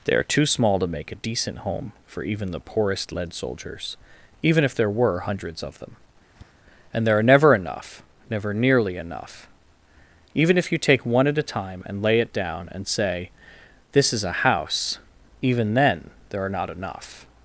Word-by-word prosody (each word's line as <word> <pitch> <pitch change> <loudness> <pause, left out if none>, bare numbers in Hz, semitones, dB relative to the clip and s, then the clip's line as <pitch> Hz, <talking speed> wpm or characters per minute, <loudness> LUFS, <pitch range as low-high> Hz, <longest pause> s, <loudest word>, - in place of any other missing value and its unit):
They - - +2
are - - +3
too 145 - +3
small 110 -9 +3
to 95 - -1
make 85 - -8
a - - -9
decent 115 +2 -3
home - - -7 0.2
for - - -9
even 105 -3 -5
the 80 - -7
poorest 100 -5 -2
lead 85 0 -7
soldiers, 60 - -9 0.5
even 165 0 +5
if 135 -3 0
there 110 -2 +1
were 105 -4 +1
hundreds 90 -4 -7
of - - -11
them, - - -16 1.0
and 115 0 -1
there 105 -1 +5
are - - +2
never 140 +4 +9
enough, 85 -8 -7 0.3
never 105 -1 -3
nearly 115 -5 +3
enough; 85 -1 -12 0.9
even 165 +6 +4
if 175 -1 +1
you 165 - +2
take 135 -4 +4
one 125 +3 +3
at 145 +1 +1
a 150 - +2
time 95 -8 -8
and 100 +1 -8
lay 110 +1 +4
it 115 - -4
down 85 -3 -5
and 95 +1 -11
say, 90 0 -1 0.6
"This 135 -2 +5
is 110 - -1
a 85 -2 -3
house," - - +1 0.4
even 120 -4 +1
then 130 - +3 0.2
there 100 -1 -5
are 95 0 -4
not - - -4
enough. - - -12
105 Hz, 185 wpm, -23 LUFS, 95-130 Hz, 1.0 s, never